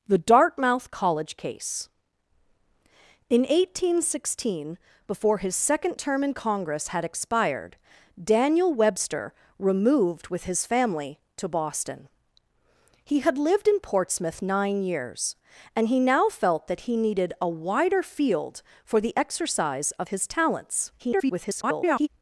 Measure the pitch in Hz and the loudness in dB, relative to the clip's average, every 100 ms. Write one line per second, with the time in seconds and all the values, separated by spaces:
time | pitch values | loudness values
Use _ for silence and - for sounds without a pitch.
0 | - 196 160 233 330 - 254 247 - - | 2 0 6 6 6 2 0 0 -4 -2
1 | 190 151 160 - 139 110 - - - _ | 0 0 -4 -8 -10 -8 -10 -10 -12 _
2 | _ _ _ _ _ _ _ _ _ _ | _ _ _ _ _ _ _ _ _ _
3 | _ _ _ 240 262 311 370 - 359 349 | _ _ _ 2 4 2 2 0 0 2
4 | 320 294 - - 233 175 147 170 _ _ | 0 -4 -6 -4 -4 -4 -8 -12 _ _
5 | - 196 214 208 190 - - 302 370 - | -10 -2 0 0 -2 -2 0 0 -2 -4
6 | - 269 277 269 226 202 165 151 - 180 | -4 -2 -2 -2 -2 -2 -2 -6 -4 -4
7 | 165 - - 226 185 127 87 - _ - | -4 -8 -4 0 0 -2 -10 -20 _ -20
8 | _ - 175 220 277 320 370 254 214 190 | _ -14 2 2 4 4 2 4 2 2
9 | - 147 101 _ _ - 190 190 214 294 | -4 -6 -8 _ _ -4 0 2 4 4
10 | 175 165 - 175 - 180 - 240 247 160 | 2 0 -8 -8 -4 -4 0 0 0 -2
11 | 139 151 _ - 175 165 156 - - 139 | -6 -12 _ -10 -4 -2 -2 -6 -8 -10
12 | 139 _ _ _ _ _ _ _ _ _ | -16 _ _ _ _ _ _ _ _ _
13 | - 285 285 269 294 403 427 403 - 196 | -2 2 2 2 2 4 4 2 0 0
14 | 180 - 170 - 190 196 202 202 185 160 | 0 -2 -4 -4 -2 0 0 0 -2 -4
15 | 123 - - - _ - - - 226 262 | -6 -6 -8 -8 _ -20 -8 -2 2 2
16 | 254 277 427 - 190 165 - 175 - 226 | 4 4 2 2 0 0 -2 -6 -2 0
17 | 220 196 180 - 175 165 165 233 349 381 | 0 0 -2 -2 -4 -4 -2 0 2 0
18 | - - 277 160 135 - _ - - 220 | -2 -2 0 0 -2 -12 _ -20 0 0
19 | 220 - 294 - 330 - 156 135 151 - | 2 -2 -2 -4 -4 0 -2 -2 -4 -6
20 | 175 196 - - 320 160 - - - _ | -6 -4 -4 0 0 0 -4 -6 -6 _
21 | 247 381 269 180 - 208 233 - 349 262 | -2 0 0 -2 -4 -4 -2 0 0 0
22 | 294 _ | -2 _